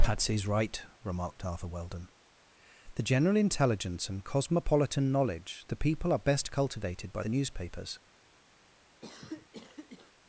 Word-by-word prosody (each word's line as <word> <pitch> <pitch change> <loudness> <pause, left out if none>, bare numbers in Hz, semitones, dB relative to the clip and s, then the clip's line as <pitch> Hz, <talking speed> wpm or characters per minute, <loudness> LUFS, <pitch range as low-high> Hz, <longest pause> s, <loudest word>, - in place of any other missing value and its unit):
"Patsy's 105 -2 +1
right," 105 0 0 0.2
remarked 90 +1 -6
Arthur 90 0 -6
Weldon. 85 +1 -9 0.9
"The - - -2
general 145 - +5
intelligence 115 - +2
and 95 0 -7
cosmopolitan 145 -2 +2
knowledge 115 -10 -1
the - - -4
people 155 +3 0
are - - +4
best 140 -1 +2
cultivated 110 -10 -3
by 105 - -3
the 105 0 -2
newspapers. 120 -9 -3
110 Hz, 110 wpm, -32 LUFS, 90-140 Hz, 0.9 s, general